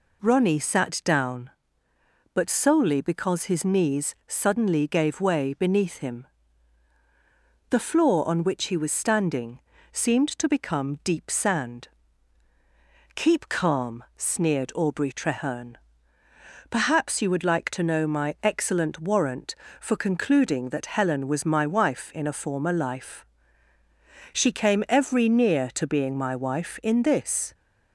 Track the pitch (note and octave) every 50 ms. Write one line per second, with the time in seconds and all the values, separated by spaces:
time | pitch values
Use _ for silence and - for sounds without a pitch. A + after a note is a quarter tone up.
0 | _ _ _ _ G3 A3 B3 C4+ B3 F#3 D#3 D3+ - - - F#3+ F3+ - - -
1 | _ - D#3+ C#3+ C3 B2+ B2+ B2 B2 C3 _ _ _ _ _ _ _ _ _ _
2 | _ _ _ _ _ _ _ F#3 F3 - - - - C#4 D#4 D#4+ B3 D#3+ C#3+ C#3
3 | C#3 - E3+ - - F#3+ F3+ E3+ - - F#3 D#3+ - F#3+ F#3+ G3 F3 C#3+ C#3 C#3+
4 | C#3+ - - _ _ _ - - - G3+ G#3 A#3+ A3+ G3 E3+ D3+ D3 D3 - E3+
5 | D#3 D3+ D3 - F#3+ F#3+ F3 D3+ C3+ C3+ C#3 _ F#3 F3+ F#3+ G#3 G3 F3 - -
6 | - C3 A#2+ A#2+ C3 _ _ _ _ _ _ _ _ _ _ _ _ _ _ _
7 | _ _ _ _ _ _ _ _ _ _ _ _ _ _ - A#3 - - - E4
8 | E4 C#4+ G3 D#3+ - - E3 E3+ E3 F#3+ - - - - F#3+ D#3+ D3+ D3 - -
9 | - A#3 A3 G#3+ G3 E3+ D3 B2+ A#2 A#2 A#2+ - _ _ _ - _ _ - -
10 | - A#3+ A#3 B3 C#4+ D4 - - - D4 D4+ C4+ - - E3 C#3+ C3+ C#3 D3 D3+
11 | _ F#3+ E3+ D#3 _ - - - - G#3 F#3 D#3 B2+ A#2+ A#2+ B2 - - _ _
12 | _ _ _ _ _ _ _ _ _ _ _ _ _ _ _ _ _ _ _ _
13 | _ _ _ - - D#4+ E4+ - - _ - - F#3 E3+ D3 C3+ B2 A#2+ A2+ A#2+
14 | - _ _ - - - - - E3+ D#3+ D3+ C#3 C3 - - E3+ E3+ D3+ C#3+ -
15 | D3 C3+ - - - E3 C3 - - C#3+ B2 A#2+ A#2+ A#2+ A#2+ _ _ _ _ _
16 | _ _ _ _ _ _ _ _ - - - - - _ - A#3 A3 A#3+ D#4 -
17 | - - - - G#3+ F#3+ F3+ E3+ F3 F3+ E3 E3 - - - - E3+ E3 D#3+ D#3
18 | D#3 D#3 D3+ D3 D3 D3 D#3 _ - G#3+ - - - - F#3+ F3 E3 D#3 D3+ -
19 | D#3+ F#3 G#3+ G#3 D#3+ C3+ B2+ B2 B2+ - - _ - - - - - - A3 -
20 | - G3 F#3 F3 - - C#4+ C#4+ C4+ - D3+ B2+ B2 B2+ C#3 D3 - - - -
21 | G3+ F3 D3+ C#3 C3+ C3 D3 C#3+ - E3 D#3 D3+ D3+ D3 F3 A3 G#3 D#3 B2 -
22 | - - - D#3+ D3 D3 C#3+ - - D3+ C#3 C#3 C#3+ F3 F3 E3+ D3 B2+ B2+ C3
23 | - - - - - _ _ _ _ _ _ _ _ _ _ _ _ _ _ _
24 | _ _ - - - - - - - B3+ - - A3+ G#3 G3+ G3+ G#3+ - A#3 C#4
25 | C4+ - B3+ B3 A#3 A3+ A3+ A#3+ B3 A3 E3 C#3 C3 B2 - - E3 C#3 D3+ D3
26 | C3+ C3 C3+ C3+ C3+ B2+ C3 B2 C3 C3 C3 D3+ F3 - - - - A3 A3+ A#3+
27 | A#3 D4+ C#4 E3 - - - - - - - _ _ _ _ _ _ _